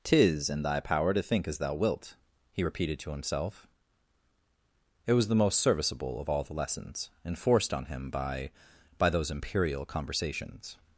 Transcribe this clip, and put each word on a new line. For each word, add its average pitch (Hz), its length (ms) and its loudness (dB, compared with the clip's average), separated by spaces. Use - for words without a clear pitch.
"'Tis 85 460 6
in 73 140 -2
thy 73 160 0
power 80 340 2
to 98 80 2
think 95 260 0
as 76 120 -6
thou 71 160 -2
wilt:" 90 400 -2
he 95 120 -4
repeated 80 400 -2
to 78 100 -8
himself: 73 560 -6
it 117 60 4
was 120 140 6
the 113 80 2
most 104 240 6
serviceable 65 640 0
of 71 80 -6
all 71 160 0
the - 80 -12
lessons - 580 -6
enforced 107 480 2
on 67 140 -6
him 67 220 -8
by 67 420 -6
by 90 120 4
those 82 200 0
imperial 71 560 -2
conversations. - 920 -6